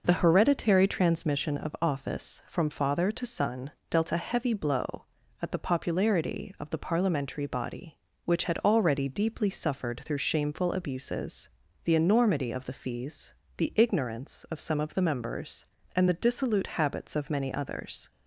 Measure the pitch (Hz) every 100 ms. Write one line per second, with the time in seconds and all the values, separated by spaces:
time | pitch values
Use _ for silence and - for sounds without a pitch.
0 | - 175 170 175 226 277 - 190 196 -
1 | 175 170 156 143 - 143 156 - 165 139
2 | - 135 - - - - 156 - 139 143
3 | 185 220 247 - 120 127 139 _ _ 165
4 | 165 170 - 240 240 220 147 135 - -
5 | _ _ _ _ 196 170 - 170 - 165
6 | 214 190 147 - - - - 156 - 170
7 | 190 156 139 - 143 127 - - 160 _
8 | _ _ - 170 - 165 202 220 180 139
9 | 135 165 220 - 202 - 165 139 120 120
10 | - 143 - 156 147 - 180 180 160 131
11 | - - - - - _ _ _ - 160
12 | 165 226 233 143 123 104 131 131 131 120
13 | 131 - - _ _ - 180 - 233 165
14 | 123 113 135 - - 156 - 151 151 -
15 | 180 131 120 - 147 - - _ _ -
16 | 180 175 233 - 254 208 - - 147 -
17 | - 151 143 147 135 - 139 - - -
18 | - _